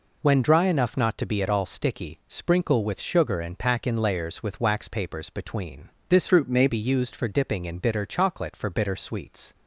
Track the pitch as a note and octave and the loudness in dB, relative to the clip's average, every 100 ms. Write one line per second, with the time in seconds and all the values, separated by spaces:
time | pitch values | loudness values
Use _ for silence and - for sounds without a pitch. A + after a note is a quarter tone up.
0 | _ _ C#3+ C#3 B2+ D#3+ F#3 D#3 B2 - | _ _ 2 4 6 4 4 2 0 0
1 | A2+ - F#2+ G#2 F#2+ G#2 F#2 - C3+ - | -2 -2 -2 0 2 0 0 -2 -4 -4
2 | D#2+ D2 _ - - F3+ - B2 G#2 G2 | -10 -10 _ -8 2 2 4 0 2 -4
3 | - F3 C#3 F2 E2+ F2+ B2+ A#2+ C3 A2+ | 0 2 2 0 -4 -2 -2 0 0 0
4 | A2 F2+ E2 - G#2+ - A2+ G#2+ - A2+ | 0 0 -4 -6 -8 -2 0 0 -4 -6
5 | F#2 D#2+ - - - A2 F2 C#2 D#2+ _ | -6 -8 -8 -8 -6 -6 -6 -10 -18 _
6 | _ F3+ - F3+ B2 B2+ C3 A#2 A2+ C3 | _ 2 6 2 4 2 4 2 0 0
7 | B2 - A#2 A#2 C3+ G2 F2 F2+ A#2+ G#2+ | -2 -4 -2 0 -2 -4 -4 -2 -2 -2
8 | G2+ - F#3 - E2 - G#2 G2 G2+ F#2+ | -4 0 -2 -2 -10 -6 -4 -2 -2 -4
9 | - G#2+ - - - - | -6 -8 -8 -12 -12 -14